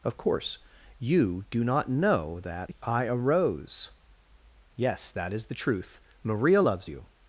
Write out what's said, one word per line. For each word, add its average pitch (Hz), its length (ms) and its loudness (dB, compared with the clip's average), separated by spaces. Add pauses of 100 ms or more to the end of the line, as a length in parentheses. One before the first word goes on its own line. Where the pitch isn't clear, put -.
Of 117 140 -4
course, - 400 -2 (420)
you 113 500 2
do 117 140 0
not 127 260 0
know 127 500 0
that!" 87 320 -8 (100)
I 120 260 0
arose. 123 840 0 (840)
"Yes, 120 360 -2
that 92 220 -4
is 110 120 -6
the - 80 -10
truth: - 460 -2 (240)
Maria 127 380 4
loves 107 300 2
you. 69 200 -12 (220)